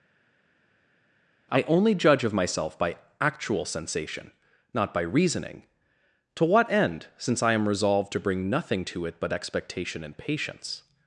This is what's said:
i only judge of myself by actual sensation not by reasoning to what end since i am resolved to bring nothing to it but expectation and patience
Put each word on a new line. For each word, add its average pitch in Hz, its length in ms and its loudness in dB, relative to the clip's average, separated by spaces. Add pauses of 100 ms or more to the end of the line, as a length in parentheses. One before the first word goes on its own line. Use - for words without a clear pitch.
(1500)
i 127 120 4
only 196 320 4
judge 147 300 6
of 101 80 0
myself 87 440 -2
by 87 200 -2 (220)
actual 113 460 -2
sensation - 680 -8 (420)
not 104 200 0
by 87 80 0
reasoning 107 640 0 (720)
to 165 100 4
what 220 260 4
end 123 360 0 (100)
since - 260 -2
i 113 100 4
am 107 140 2
resolved 101 460 0
to 101 60 -2
bring 92 300 -2
nothing 107 360 -2
to 85 200 -6
it 85 140 -8
but 87 120 -2
expectation 87 720 -6
and 76 120 -14
patience - 680 -8 (240)